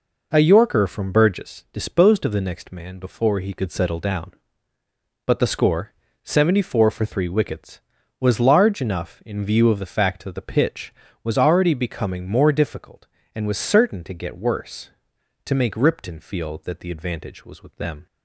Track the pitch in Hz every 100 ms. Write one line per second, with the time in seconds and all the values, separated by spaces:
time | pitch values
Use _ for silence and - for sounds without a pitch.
0 | _ _ _ 156 156 202 233 117 98 -
1 | 95 101 110 95 - - _ - - -
2 | 190 208 127 104 95 87 - 90 87 92
3 | 92 - 113 101 95 95 92 - 90 85
4 | 98 92 - _ _ _ _ _ _ _
5 | _ _ - 123 120 - 107 82 98 _
6 | _ _ - 147 151 196 185 117 110 -
7 | 110 - 90 95 - 78 - - _ _
8 | _ _ 127 117 120 156 214 202 120 90
9 | 85 - - 104 101 110 117 101 98 -
10 | 95 - 98 90 - 147 127 - - _
11 | _ _ 117 110 139 175 180 131 123 -
12 | 98 90 90 113 151 151 147 - - -
13 | _ _ _ 113 107 101 - 208 240 95
14 | 82 85 87 69 113 76 - - - _
15 | _ _ _ _ - 135 120 107 143 -
16 | - 80 - 90 78 78 - 85 87 80
17 | 87 80 - - - - - _ 87 76
18 | 80 _